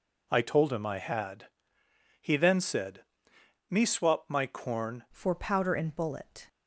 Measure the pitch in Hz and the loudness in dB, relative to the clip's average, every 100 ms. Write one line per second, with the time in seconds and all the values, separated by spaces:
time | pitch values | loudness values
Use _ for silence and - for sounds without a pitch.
0 | _ _ _ 120 120 147 151 117 104 98 | _ _ _ 0 4 4 4 0 -2 -4
1 | - 117 98 98 - _ _ _ _ _ | -4 -6 -6 -12 -20 _ _ _ _ _
2 | _ _ - 147 175 185 180 117 98 92 | _ _ -2 4 4 4 0 -4 -4 -10
3 | _ _ _ _ _ _ _ 190 233 - | _ _ _ _ _ _ _ 0 2 2
4 | 165 160 - 143 135 - 127 113 113 123 | 2 2 0 -4 -4 -6 -4 -4 -4 -8
5 | - - 185 170 - 196 185 147 160 - | -16 -6 -4 -2 0 0 0 -2 -4 -4
6 | 160 135 - - - _ | -6 -6 -12 -20 -20 _